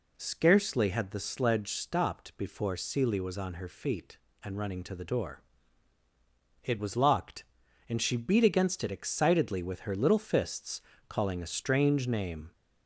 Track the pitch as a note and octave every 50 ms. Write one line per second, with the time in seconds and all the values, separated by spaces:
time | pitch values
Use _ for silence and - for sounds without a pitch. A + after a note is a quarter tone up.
0 | _ _ _ _ - - - _ - E3 F#3 G3+ G3+ - - B2+ G#2+ G2 F2+ A2+
1 | G2+ F#2+ - G2+ - - - - B2+ A#2 A2+ A2 G2+ - - - - _ - F3
2 | F3 G#2+ E2 - _ - _ - G2+ F#2+ - - A2 G2 F#2 F2 - - - C#3+
3 | C3 A#2+ G#2 F#2+ F#2 F#2 F2+ G2 F#2+ F#2 F2 F2 F#2 F2 - - - D3 A#2 E2+
4 | - _ - _ _ _ _ _ - G#2 G2 G2+ G#2 G2+ F#2 F#2 F2+ - G2 F2
5 | F2+ E2+ - B2 G2 - - - _ _ _ _ _ _ _ _ _ _ _ _
6 | _ _ _ _ _ _ _ _ _ _ _ _ _ - A#2+ G#2 G#2 G2+ - A#2+
7 | B2+ D3 C3 F#2 - - - - - _ _ _ _ _ _ _ _ - A#2 A#2
8 | - - B2 A#2+ A#2 C#3 F#3+ A#3 A#3 G#3 E3+ F#3 F#3 F3+ - - - G2+ G2 -
9 | - - - - D3+ D#3+ F3 E3+ C3 G2+ G2+ F#2 E2+ F2+ F#2 - - G#2+ G2 F#2+
10 | A#2 D#3+ G#3+ G#3+ - - - C3+ - - - - - - - - _ - - _
11 | _ _ - A2+ G#2 G2 F#2 F2 F2 - - - - - C3 C3+ C#3+ C#3+ C#3+ C#3+
12 | B2 B2 A#2+ G#2+ G2 F2 E2 D#2 D#2 E2 _ _ _ _ _ _ _